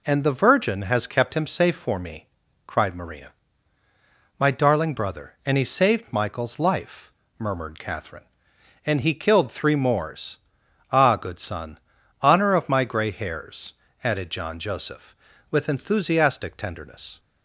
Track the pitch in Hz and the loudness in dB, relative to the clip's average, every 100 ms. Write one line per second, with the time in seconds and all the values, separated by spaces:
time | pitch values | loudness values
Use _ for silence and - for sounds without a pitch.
0 | - 143 143 131 214 277 - 98 98 123 | 2 2 2 4 4 4 2 -4 0 0
1 | - - 127 156 151 - 175 - - 95 | 2 2 2 0 -4 2 0 0 -4 -4
2 | 87 - _ _ _ _ - - 101 90 | -4 -12 _ _ _ _ -2 0 0 -2
3 | 85 76 67 _ _ _ _ _ _ _ | -12 -14 -18 _ _ _ _ _ _ _
4 | _ _ _ _ 139 135 147 151 160 117 | _ _ _ _ 0 4 4 4 0 -2
5 | 101 85 71 _ - 135 127 - 190 226 | -4 -6 -16 _ -2 0 0 2 2 2
6 | - 107 104 - 120 - 175 147 - - | -2 -2 -2 -4 -8 0 0 0 -6 -20
7 | - _ _ _ 110 90 78 78 - 80 | -20 _ _ _ -6 -4 -8 -10 -10 -10
8 | - - _ _ _ _ _ _ - 151 | -10 -20 _ _ _ _ _ _ -4 0
9 | 160 151 - 214 131 - 151 151 127 110 | 0 0 4 4 2 -2 0 2 2 0
10 | 78 - - - _ _ _ _ _ 131 | -4 -10 -14 -14 _ _ _ _ _ 4
11 | 131 104 98 82 - 90 78 80 _ _ | 6 4 -4 -8 -8 -8 -8 -14 _ _
12 | _ _ 139 175 202 185 - 135 120 110 | _ _ 4 4 4 2 2 -2 0 -2
13 | 110 90 95 80 - - - _ _ _ | -2 -4 -6 -6 -10 -16 -16 _ _ _
14 | 120 101 87 - 82 82 104 90 - - | -4 -4 -4 -8 -8 -8 -6 -6 -8 -12
15 | - _ _ _ _ 151 147 139 - 214 | -20 _ _ _ _ -2 -2 -6 -2 -2
16 | 175 160 151 - 87 - 98 80 76 - | 0 2 2 0 -8 -8 -10 -10 -16 -16
17 | - - _ _ | -16 -16 _ _